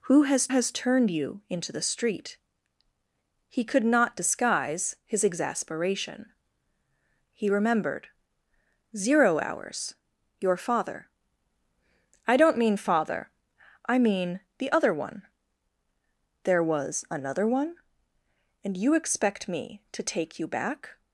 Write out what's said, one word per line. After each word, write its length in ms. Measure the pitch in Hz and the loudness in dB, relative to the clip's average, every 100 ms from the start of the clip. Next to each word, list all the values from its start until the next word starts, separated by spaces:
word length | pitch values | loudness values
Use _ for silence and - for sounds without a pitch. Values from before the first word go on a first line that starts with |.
'Who 180 | - 277 | 6 6
has 240 | 277 269 - | 6 2 2
has 260 | 262 240 | 0 0
turned 400 | - 254 254 226 | -2 0 2 2
you 320 | 160 139 196 _ | 0 -4 -6 _
into 240 | 175 - | -8 -6
the 100 | 151 | -6
street?" 560 | - - 233 185 - - _ _ _ _ _ _ _ _ _ _ _ | -6 -2 -4 -4 -10 -20 _ _ _ _ _ _ _ _ _ _ _
He 140 | - | -6
could 220 | 233 269 | 0 2
not 320 | 226 240 240 - | 4 2 2 0
disguise 800 | 175 - 240 170 135 165 - - | -4 0 0 0 -2 -4 -6 -8
his 180 | _ 208 | _ 0
exasperation. 1080 | 202 170 143 - - 160 180 190 - - - _ _ _ _ _ _ _ _ _ _ | 0 0 -6 -6 -8 -4 -2 -2 -6 -12 -20 _ _ _ _ _ _ _ _ _ _
He 180 | _ 208 | _ 0
remembered. 600 | 202 220 226 151 - - _ _ _ _ _ _ _ _ | 2 2 2 0 -6 -12 _ _ _ _ _ _ _ _
'Zero 460 | 214 196 302 226 156 | -6 2 6 6 4
hours, 560 | - - - - - - _ _ _ _ | -2 -8 -10 -10 -10 -14 _ _ _ _
your 160 | 185 180 | 0 0
father." 520 | - 233 185 - - _ _ _ _ _ _ _ _ _ _ _ - | 0 -2 -2 -10 -16 _ _ _ _ _ _ _ _ _ _ _ 0
"I 80 | |
don't 220 | 254 320 233 | 6 6 4
mean 180 | 226 | 2
Father. 560 | 202 - 170 156 85 - _ _ _ - _ - | 0 0 0 0 -6 -10 _ _ _ -20 _ -2
I 140 | 254 | 2
mean 400 | 233 190 180 180 _ _ | 4 2 -4 -6 _ _
the 140 | 262 | -2
other 220 | 320 277 | 2 2
one." 340 | 151 - 202 _ _ _ _ _ _ _ _ _ _ _ _ | 0 -6 -10 _ _ _ _ _ _ _ _ _ _ _ _
'There 200 | - 180 | 0 2
was 420 | 165 151 - 151 - | 2 0 -2 -8 -8
another 340 | 160 135 156 214 | -8 -4 -2 0
one? 320 | 262 302 349 _ _ _ _ _ _ _ _ | 0 -2 -8 _ _ _ _ _ _ _ _
And 120 | - 185 | -8 -2
you 200 | 233 320 | 2 2
expect 520 | - - 208 - - | 0 -2 -2 -2 -8
me 360 | 165 - 208 _ | -8 -8 -16 _
to 100 | - | -10
take 380 | - 196 160 - | -6 -6 -6 -8
you 80 | 160 | -6
back?" 500 | 120 165 302 - - _ | -4 -4 -6 -14 -20 _